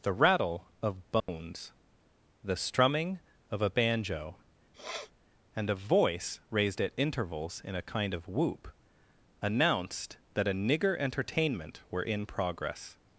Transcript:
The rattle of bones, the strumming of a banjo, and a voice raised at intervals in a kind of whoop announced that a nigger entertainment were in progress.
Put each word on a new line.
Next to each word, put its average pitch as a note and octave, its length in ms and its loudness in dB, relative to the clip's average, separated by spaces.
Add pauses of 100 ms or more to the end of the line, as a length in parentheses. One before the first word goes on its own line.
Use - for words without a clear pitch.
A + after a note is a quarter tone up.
The G2+ 100 2
rattle A2 540 4 (140)
of F#2+ 300 -2
bones, F2 600 -4 (720)
the G2 120 0
strumming D#3 640 2 (320)
of G#2 100 -2
a G#2 80 2
banjo, G2 680 0 (1160)
and G#2 140 0
a G2+ 60 2
voice G2 760 2
raised G#2 320 2
at G2 160 2
intervals E2+ 680 -2
in G2+ 120 -6
a F2 60 -4
kind G#2 320 -2
of E2+ 140 -6
whoop A#2+ 420 -2 (720)
announced G#2+ 760 0 (160)
that G2+ 160 2
a F#2+ 40 0
nigger D3+ 440 2
entertainment C3+ 800 -2 (100)
were F#2 140 -2
in G#2 220 -2
progress. - 720 -4 (200)